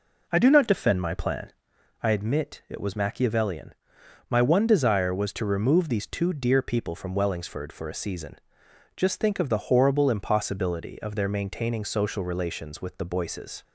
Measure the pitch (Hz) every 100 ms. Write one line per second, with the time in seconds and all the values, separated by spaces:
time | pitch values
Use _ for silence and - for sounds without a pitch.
0 | _ _ _ 170 240 294 247 190 - 95
1 | 87 - - - - _ _ _ _ _
2 | 113 107 107 147 - - _ - 98 101
3 | 101 - 120 113 107 80 - - _ _
4 | - - _ 120 123 180 220 196 127 98
5 | 92 92 104 - 104 98 113 170 165 110
6 | - - 175 156 123 131 - 120 87 85
7 | 92 92 101 87 - 73 73 - 80 -
8 | 104 90 78 - _ _ _ _ _ -
9 | 190 - 214 202 143 107 - 123 135 139
10 | 143 107 - 107 - 98 92 85 101 -
11 | 107 104 98 101 98 - 117 117 104 107
12 | 104 - 90 87 87 - 76 76 92 -
13 | 87 90 82 - - - _